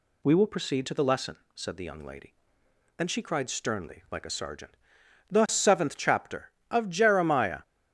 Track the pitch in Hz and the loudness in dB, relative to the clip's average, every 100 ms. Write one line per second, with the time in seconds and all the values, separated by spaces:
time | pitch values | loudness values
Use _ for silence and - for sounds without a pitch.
0 | _ _ 139 170 214 180 - 135 131 151 | _ _ 2 4 4 -2 -4 -4 -2 0
1 | 131 131 - 76 _ - - 85 87 76 | 2 0 -2 -14 _ -10 -10 -8 -10 -10
2 | 69 69 - _ _ _ _ _ _ - | -14 -14 -18 _ _ _ _ _ _ -8
3 | 175 - - 156 123 - 131 107 80 - | -4 -4 -4 -4 -4 -4 -4 -4 -6 -16
4 | _ 82 80 - 73 73 - _ _ _ | _ -10 -8 -8 -8 -10 -16 _ _ _
5 | _ _ _ 202 220 - - 185 147 - | _ _ _ 2 2 4 4 4 2 0
6 | - 117 - 87 - _ _ 240 214 170 | 0 0 -2 -12 -12 _ _ -2 -2 2
7 | 220 196 170 139 101 69 _ _ _ | 4 6 4 2 2 -4 _ _ _